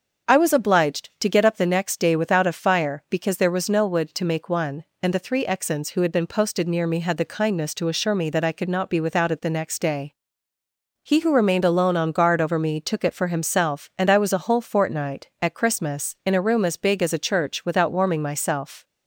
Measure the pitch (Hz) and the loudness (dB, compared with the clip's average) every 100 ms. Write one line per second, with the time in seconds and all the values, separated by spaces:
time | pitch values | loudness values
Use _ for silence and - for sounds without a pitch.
0 | _ _ - 277 330 285 202 185 151 - | _ _ 4 4 6 2 4 4 4 -2
1 | - _ 202 208 214 - 175 180 196 - | -14 _ 2 4 2 2 0 0 -2 -2
2 | 170 160 165 185 185 - 196 180 151 143 | 0 2 2 2 2 0 0 2 0 -6
3 | _ 185 - 180 180 180 175 208 208 170 | _ -4 -2 0 0 0 0 0 0 -2
4 | 160 - 175 160 - 170 151 143 - _ | -4 -4 -2 -4 -2 -4 -4 -8 -16 _
5 | 185 180 - 262 - 185 - 151 151 - | -2 -2 -2 -4 -2 -4 -4 -4 -4 -2
6 | 180 175 170 - 214 - 170 170 170 165 | 0 0 -2 -2 -2 -2 -2 0 0 -2
7 | 170 160 160 - 214 180 151 - 165 160 | -2 -2 -4 -2 -2 -2 -4 -4 -4 -2
8 | 214 202 160 160 165 - 180 180 190 165 | -2 -2 0 0 -2 -4 -4 -4 -2 -2
9 | 160 175 170 160 165 160 160 - 165 147 | 0 0 0 -2 -2 -4 -6 -4 -4 -4
10 | 143 _ _ _ _ _ _ _ _ _ | -8 _ _ _ _ _ _ _ _ _
11 | - 302 330 277 208 185 175 175 185 175 | 0 2 4 4 4 4 2 2 2 2
12 | 160 156 170 170 156 165 156 156 - 220 | 0 2 2 2 0 0 -2 -4 -4 -2
13 | 170 - 180 170 160 190 165 143 - - | -2 -2 -2 -2 0 0 0 -4 -10 -2
14 | 190 202 202 190 - 240 226 208 190 156 | 2 4 4 -2 0 -2 0 0 0 -2
15 | 143 139 - _ 170 - 233 - 156 143 | -6 -8 -16 _ -6 0 -2 0 -4 -4
16 | - - - 190 196 233 180 - 196 196 | -8 -6 -2 0 2 2 0 0 -2 0
17 | 165 160 - 190 151 - - 175 170 180 | 0 -2 -2 -2 -2 -4 -2 0 0 0
18 | 190 160 151 143 - 147 139 - _ _ | 0 0 -2 -4 -4 -4 -6 -16 _ _